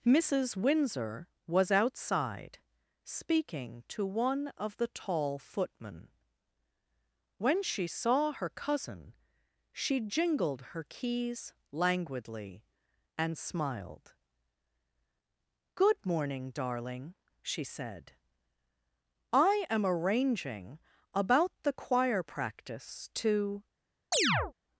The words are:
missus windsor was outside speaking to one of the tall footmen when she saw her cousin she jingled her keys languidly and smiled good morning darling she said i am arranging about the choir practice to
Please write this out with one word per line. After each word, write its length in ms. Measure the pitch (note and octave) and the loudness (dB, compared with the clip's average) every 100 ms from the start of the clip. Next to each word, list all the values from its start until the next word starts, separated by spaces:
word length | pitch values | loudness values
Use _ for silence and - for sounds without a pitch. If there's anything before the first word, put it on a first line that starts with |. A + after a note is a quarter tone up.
missus 540 | A#3+ C#4+ - C4+ B3+ F#3+ | 8 6 6 0 0 0
windsor 680 | A#3 D#4 C#4 C3+ A2 A2+ F3 _ | 2 4 2 -2 -4 -6 -12 _
was 240 | - F3 F#3 | 2 2 6
outside 880 | G3 A#3 - - F3 B2+ G2+ G2 - _ _ _ _ | 4 4 -2 -2 0 0 -4 -10 -18 _ _ _ _
speaking 800 | - - - D#4+ - D3 A#2+ A#2+ - | -12 -12 0 0 0 -6 -8 -10 -10
to 140 | - | -4
one 480 | G3 G3+ B3 C#4 C#4+ - | -2 0 0 0 -4 -6
of 200 | G#3+ - | -8 -2
the 100 | A#3 | -4
tall 500 | - - E3 C#3+ C#3 | -4 -2 0 0 -2
footmen 720 | - - - _ A2 E2+ F2+ _ _ _ _ _ _ _ _ _ _ _ _ _ | -6 -4 -4 _ -12 -12 -16 _ _ _ _ _ _ _ _ _ _ _ _ _
when 240 | A3 F#4 | 2 2
she 240 | F#4+ - | 0 -4
saw 460 | E3+ - A#3+ C4 D4+ | -4 -2 0 2 0
her 180 | - E3+ | -2 -8
cousin 640 | - - D4 - F#2 D2 - _ _ _ _ _ | -6 -2 -2 -2 -12 -14 -20 _ _ _ _ _
she 280 | - - C4+ | -6 -2 0
jingled 760 | G#3+ D4 E4+ D4 E3 C3 - | 0 0 2 2 0 0 -8
her 140 | E3+ D#3 | -10 -10
keys 640 | - A#3+ A#3+ A#3+ A#3+ - _ _ | -6 -2 -2 -2 -6 -12 _ _
languidly 920 | D3 F3+ F3+ D#3+ C3 A2+ A2 G2+ F#2 _ _ _ _ _ | 0 0 0 -2 -6 -6 -8 -8 -14 _ _ _ _ _
and 220 | - E3 D#3+ | -4 -2 -2
smiled 800 | - E3+ D3 A2+ F2 D#2+ - _ _ _ _ _ _ _ _ _ _ _ _ _ _ _ _ | -6 -4 -2 -4 -8 -14 -18 _ _ _ _ _ _ _ _ _ _ _ _ _ _ _ _
good 280 | - G4+ G#4+ | 4 4 4
morning 460 | F#3+ E3 C#3+ C3+ C3 | 0 0 0 -2 -4
darling 640 | B2+ B2+ A#2+ A#2+ B2+ D3 - _ _ | -2 -2 -2 -4 -6 -8 -14 _ _
she 240 | - - | -6 -4
said 500 | C#3 - B2 F#2 - _ _ _ _ _ _ _ _ _ _ _ _ | -6 -6 -6 -8 -14 _ _ _ _ _ _ _ _ _ _ _ _
i 360 | B3+ F4 G#4 - | 4 6 4 2
am 160 | G#3+ | 0
arranging 920 | G3 F3 F3 A#3 C4+ A#3 C#3+ G#2 F#2 D3 _ _ _ | 2 2 2 2 2 0 -4 -6 -8 -14 _ _ _
about 380 | G3 G3 C4 F#4 _ | -2 4 4 4 _
the 120 | D4 | -2
choir 500 | - - B3 B3+ G#3 | -2 -2 2 2 0
practice 880 | - - A#2+ - - A#2 - - - | -2 -4 -4 -6 -10 -10 -10 -14 -10
to 500 | - A3+ G#3 G3+ G3+ - _ _ _ _ E5 D4+ - - - _ | -2 2 2 0 -4 -12 _ _ _ _ 0 2 2 0 -6 _